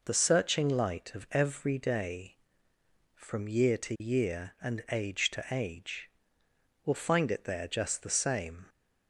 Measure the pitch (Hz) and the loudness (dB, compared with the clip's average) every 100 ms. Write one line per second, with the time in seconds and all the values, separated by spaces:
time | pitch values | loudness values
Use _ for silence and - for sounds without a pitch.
0 | - - - 170 190 - 147 127 107 85 | 0 0 6 4 4 2 4 4 2 -2
1 | - 101 - 139 143 139 143 135 131 117 | -8 -14 -2 2 2 0 -2 0 0 0
2 | 90 90 95 _ _ _ _ _ _ _ | -2 -6 -12 _ _ _ _ _ _ _
3 | _ _ - 113 104 113 127 110 - 110 | _ _ -8 -6 -2 4 4 4 -2 -6
4 | 110 127 104 85 90 _ 127 113 - 117 | 0 2 2 -2 -8 _ -6 -6 -2 -2
5 | 101 95 - - - 131 101 82 - - | -2 0 -2 -2 -4 -2 -4 -6 -10 -10
6 | - _ _ _ _ _ _ _ - 139 | -12 _ _ _ _ _ _ _ -2 -2
7 | - 170 143 101 - 90 87 - 101 - | 2 2 4 0 -2 -4 -2 -2 -2 -4
8 | 113 - 139 120 82 85 95 _ _ _ | -2 0 2 0 -4 -10 -18 _ _ _